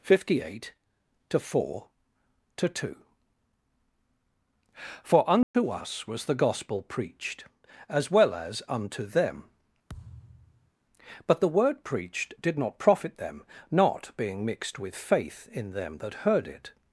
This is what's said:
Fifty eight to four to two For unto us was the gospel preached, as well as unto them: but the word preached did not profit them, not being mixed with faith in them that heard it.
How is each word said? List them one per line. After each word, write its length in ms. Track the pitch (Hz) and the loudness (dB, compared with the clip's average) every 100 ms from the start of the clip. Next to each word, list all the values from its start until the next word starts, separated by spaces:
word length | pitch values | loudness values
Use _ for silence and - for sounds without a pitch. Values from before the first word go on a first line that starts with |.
Fifty 360 | - 190 - 151 | 6 4 4 -2
eight 360 | 113 104 - _ _ _ _ _ _ | -2 -12 -14 _ _ _ _ _ _
to 100 | 147 | -2
four 500 | - 139 69 90 - _ _ _ _ _ _ - | 0 -2 -2 -8 -14 _ _ _ _ _ _ -4
to 100 | 175 | -4
two 300 | - 98 - _ _ _ _ _ _ _ _ _ _ _ _ _ _ _ _ _ - - - | -2 -8 -10 _ _ _ _ _ _ _ _ _ _ _ _ _ _ _ _ _ -18 -16 -16
For 260 | - 165 151 | 4 6 6
unto 400 | 202 247 247 175 | 4 4 0 0
us 380 | 92 - - - | -4 -8 -10 -8
was 180 | 113 | -6
the 80 | - | -2
gospel 480 | 131 131 - - 101 | 2 2 0 -6 -6
preached, 640 | - - - - - - - _ _ - - | -4 -6 -8 -8 -12 -12 -16 _ _ -20 -4
as 220 | 147 - | -2 4
well 240 | 196 170 | 6 6
as 300 | 85 82 113 - | 2 -8 -10 -6
unto 380 | 123 101 - | -6 -4 -8
them: 380 | 101 151 139 71 - _ _ _ _ - - - - - - _ _ _ _ _ - - - | -2 0 0 -4 -18 _ _ _ _ -16 -16 -20 -20 -20 -20 _ _ _ _ _ -20 -12 0
but 140 | 165 | 2
the 80 | 180 | 4
word 380 | 170 262 294 - | 4 2 0 -4
preached 480 | 120 90 - - - | -4 -4 -8 -8 -4
did 180 | 170 151 | -4 -2
not 200 | 117 - | -4 4
profit 400 | - 196 - - | 4 4 0 -8
them, 260 | 82 73 - - - | -12 -12 -20 -20 0
not 420 | 165 190 - - - | 4 4 2 -12 -6
being 300 | 107 95 110 | -4 -2 -4
mixed 320 | - - - | -4 -10 -8
with 180 | 98 - | -10 -10
faith 500 | - 185 85 - - | 0 0 0 -14 -12
in 200 | - 101 | -10 -6
them 260 | 95 85 78 | -6 -8 -8
that 260 | 104 - | -10 -2
heard 240 | 208 208 69 | 2 2 0
it. 240 | 67 - _ _ | -14 -18 _ _